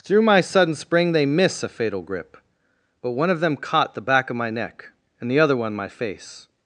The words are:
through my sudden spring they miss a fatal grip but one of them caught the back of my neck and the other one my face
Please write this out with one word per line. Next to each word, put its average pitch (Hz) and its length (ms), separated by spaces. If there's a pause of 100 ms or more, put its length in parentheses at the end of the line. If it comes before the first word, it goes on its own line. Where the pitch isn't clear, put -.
through 208 200
my 208 180
sudden 170 340
spring 170 360
they 156 140
miss 156 360
a 107 80
fatal 101 320
grip 87 340 (640)
but 123 100
one 139 180
of 175 100
them 160 160
caught - 380
the 117 80
back 127 280
of 127 60
my 117 140
neck 110 400 (300)
and 120 100
the 131 100
other 147 160
one 113 200
my 101 120
face - 600 (180)